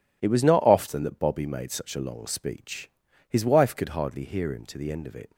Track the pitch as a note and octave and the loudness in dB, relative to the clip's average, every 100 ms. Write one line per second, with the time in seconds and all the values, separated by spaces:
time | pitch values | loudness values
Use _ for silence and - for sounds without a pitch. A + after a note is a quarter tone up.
0 | _ _ G#2 A#2+ C#3+ E3+ - G2 - C#2+ | _ _ 2 4 6 6 8 6 4 -4
1 | D2 - D2+ C#2+ D2 C2 C2 - - C#2 | -4 0 -2 0 -6 -6 -8 -10 -8 -6
2 | C2 A#1+ A1 - C#2+ - - - - _ | -6 -8 -10 -6 -6 -8 -12 -14 -14 _
3 | _ _ _ A#2 A#2 D3 C3 - F2+ D#2+ | _ _ _ -2 4 4 4 0 -6 -4
4 | C#2+ C2+ C2+ F#2+ E2 B1 A1+ C#2 D2 D#2 | -6 -6 -8 -4 -4 -6 -10 -8 -8 -8
5 | C#2 A#1+ - | -10 -14 -18